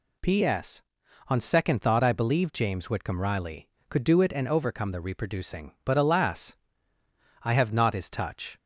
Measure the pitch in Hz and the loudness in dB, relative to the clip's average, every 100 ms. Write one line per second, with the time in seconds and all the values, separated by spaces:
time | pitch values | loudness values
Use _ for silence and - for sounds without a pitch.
0 | _ _ - 202 175 95 - - _ _ | _ _ 0 2 2 0 -4 -12 _ _
1 | _ - - 127 - 165 175 120 117 113 | _ -20 -2 0 4 2 2 0 2 4
2 | 123 110 117 160 180 - 107 92 - 107 | 2 2 0 0 -2 -2 -2 -2 -4 -6
3 | - 90 98 101 85 78 _ _ _ 147 | -4 -4 -2 -2 -6 -10 _ _ _ 0
4 | 123 170 185 143 127 156 135 - 104 90 | 4 4 4 0 0 0 0 -2 -4 -4
5 | 90 92 98 98 90 85 76 _ - 135 | -6 -6 -6 -6 -6 -10 -12 _ 0 2
6 | 147 175 127 - - - _ _ _ _ | 4 2 0 -2 -8 -10 _ _ _ _
7 | _ _ _ _ 120 123 117 113 117 104 | _ _ _ _ 0 2 2 2 2 2
8 | - - 98 - - - | -6 -6 -6 -8 -14 -12